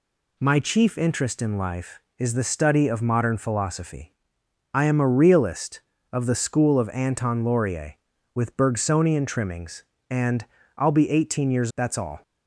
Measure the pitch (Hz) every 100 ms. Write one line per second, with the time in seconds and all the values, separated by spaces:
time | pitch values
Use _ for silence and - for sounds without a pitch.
0 | _ _ _ _ 135 147 - 214 226 -
1 | 165 - 131 - 113 101 92 87 - -
2 | _ _ 127 120 120 - 156 147 143 113
3 | 117 117 117 110 - 107 95 - 87 69
4 | 69 _ _ _ _ _ _ 135 151 151
5 | 135 127 170 180 104 80 - - _ _
6 | _ 123 123 120 - 156 151 139 110 131
7 | 131 127 123 117 117 120 104 82 76 -
8 | _ _ _ 123 117 - 135 117 - 156
9 | 160 151 139 - 98 85 85 - _ _
10 | _ 127 123 120 - _ _ - 147 156
11 | 147 151 156 - 139 127 117 - 123 -
12 | 85 73 _ _